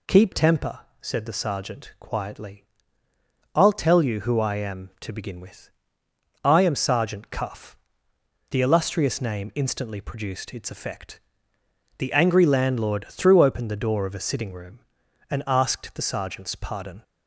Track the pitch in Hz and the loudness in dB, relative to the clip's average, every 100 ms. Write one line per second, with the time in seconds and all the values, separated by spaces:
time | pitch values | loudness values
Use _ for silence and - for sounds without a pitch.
0 | - 196 214 - 160 160 131 - _ _ | 6 4 6 4 2 2 -2 -8 _ _
1 | - 117 107 - 110 98 95 104 - _ | -6 -6 -6 -6 -4 -4 -6 -12 -16 _
2 | - 113 98 - 104 101 _ _ _ _ | -6 -6 -6 -10 -14 -14 _ _ _ _
3 | _ _ _ _ _ 147 202 202 160 175 | _ _ _ _ _ 4 4 6 4 4
4 | 143 107 107 117 107 104 101 92 95 _ | 4 0 0 0 0 -2 -4 -8 -12 _
5 | - 104 101 90 90 - - _ _ _ | -10 -8 -10 -12 -14 -20 -20 _ _ _
6 | _ _ _ _ 139 160 185 143 - 120 | _ _ _ _ 2 4 4 2 0 0
7 | 113 104 - - 120 - - _ _ _ | -2 -6 -8 -8 -8 -10 -20 _ _ _
8 | _ _ _ _ _ 131 127 165 - - | _ _ _ _ _ 0 4 4 2 0
9 | 139 - 120 104 101 - 135 - 117 104 | 0 0 -4 -4 -6 -4 -4 -4 -8 -8
10 | - 110 104 92 - 120 - 104 113 - | -10 -8 -6 -8 -10 -12 -12 -10 -12 -12
11 | - - _ _ _ _ _ _ _ - | -18 -20 _ _ _ _ _ _ _ -8
12 | 131 - 180 180 165 131 131 123 107 104 | -2 2 4 6 4 4 2 0 -2 -2
13 | - - 185 190 139 - 117 101 110 107 | -6 2 6 8 6 2 -6 -4 -2 -2
14 | 98 95 - 127 104 90 87 110 _ _ | -4 -6 -6 -6 -8 -10 -16 -20 _ _
15 | _ _ _ 139 139 131 131 - - - | _ _ _ -6 0 0 2 -4 -8 -10
16 | - 113 95 - 95 - - 104 92 90 | -6 -4 -6 -8 -12 -10 -8 -8 -10 -14
17 | _ _ | _ _